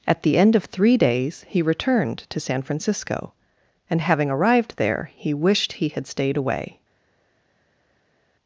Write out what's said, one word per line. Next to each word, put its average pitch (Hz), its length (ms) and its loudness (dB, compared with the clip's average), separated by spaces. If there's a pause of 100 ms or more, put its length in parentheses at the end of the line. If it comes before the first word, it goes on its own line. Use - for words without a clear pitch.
At 165 160 0
the 147 140 2
end 214 180 6
of 196 100 2
three 226 320 2
days 131 500 -2
he 180 140 0
returned 160 680 0
to - 100 -6
San 135 240 -4
Francisco, - 720 -6 (540)
and 165 140 0
having 147 300 2
arrived 226 460 0
there - 380 -2
he - 180 -4
wished 170 400 0
he 156 160 -2
had - 180 -8
stayed 139 300 -2
away. 131 420 -4 (1700)